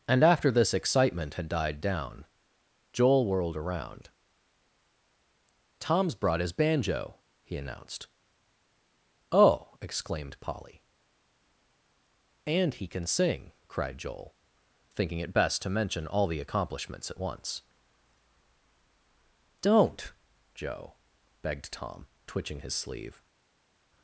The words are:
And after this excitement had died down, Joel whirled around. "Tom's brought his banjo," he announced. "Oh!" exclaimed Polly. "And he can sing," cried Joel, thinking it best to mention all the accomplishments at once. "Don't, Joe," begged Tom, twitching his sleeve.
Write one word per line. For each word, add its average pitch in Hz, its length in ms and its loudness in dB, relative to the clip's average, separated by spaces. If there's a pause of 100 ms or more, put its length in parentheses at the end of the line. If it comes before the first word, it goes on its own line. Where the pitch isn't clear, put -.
And 127 160 4
after 160 280 6
this 113 220 4
excitement 92 640 0
had 82 140 -4
died 78 300 -2
down, 73 460 -4 (680)
Joel 131 320 6
whirled 90 320 0
around. 78 520 -6 (1700)
"Tom's 175 360 2
brought 85 260 2
his 87 120 -2
banjo," 107 680 0 (240)
he - 140 -6
announced. - 500 -12 (1200)
"Oh!" 170 500 6
exclaimed 76 580 -8
Polly. - 440 -10 (1600)
"And 165 280 2
he 92 140 -8
can 87 180 -6
sing," 120 460 -2 (160)
cried 67 300 -4
Joel, 50 360 -10 (560)
thinking 85 300 -2
it 78 140 -6
best - 280 2
to 95 80 -4
mention 95 380 -2
all 101 200 2
the 82 120 -2
accomplishments - 720 -6
at - 80 -12
once. - 440 -8 (2000)
"Don't, 202 520 4 (420)
Joe," 50 400 -8 (460)
begged 71 300 -6
Tom, - 360 -12 (200)
twitching - 340 -6
his 67 140 -8
sleeve. 55 460 -10 (840)